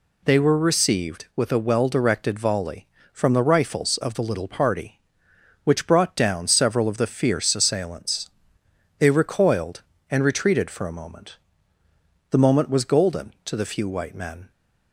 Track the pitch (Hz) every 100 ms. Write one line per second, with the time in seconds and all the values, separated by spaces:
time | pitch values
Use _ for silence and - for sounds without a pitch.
0 | _ _ - 139 147 156 165 156 - 98
1 | 85 - - - 117 123 110 117 127 135
2 | 120 107 - 104 113 104 85 73 _ _
3 | _ - 139 123 127 165 135 92 76 -
4 | 123 110 113 95 95 - 135 87 87 _
5 | _ _ _ _ _ _ - 143 - 170
6 | 185 - 107 87 87 - 123 117 110 107
7 | 113 - 135 82 - 104 - 101 87 85
8 | - - - _ _ _ _ _ _ _
9 | 143 143 156 - 190 101 82 - _ _
10 | _ 135 139 - 202 156 87 - 90 85
11 | 80 - - - _ _ _ _ _ _
12 | _ _ _ 131 131 139 135 135 123 143
13 | 185 78 - _ - 110 101 - 101 92
14 | 82 98 87 85 92 _ _ _ _